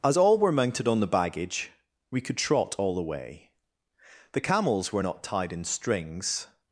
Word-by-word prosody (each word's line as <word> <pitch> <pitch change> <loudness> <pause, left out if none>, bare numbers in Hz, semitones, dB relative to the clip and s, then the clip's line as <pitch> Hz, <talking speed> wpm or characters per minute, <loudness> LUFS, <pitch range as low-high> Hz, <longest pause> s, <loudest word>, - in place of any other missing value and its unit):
As 140 +2 +4
all 200 +5 +8
were 205 -4 +4
mounted 125 -2 +1
on 115 -2 +3
the 100 - +1
baggage 90 +1 -1 0.4
we - - -2
could - - -6
trot - - +2
all 95 -2 0
the 90 - -2
way; 80 -2 -9 0.8
the - - -1
camels 95 +2 +1
were 100 -1 0
not 90 -3 -5
tied - - -3
in 85 -1 -7
strings. 85 +2 -2
95 Hz, 180 wpm, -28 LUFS, 90-130 Hz, 0.8 s, all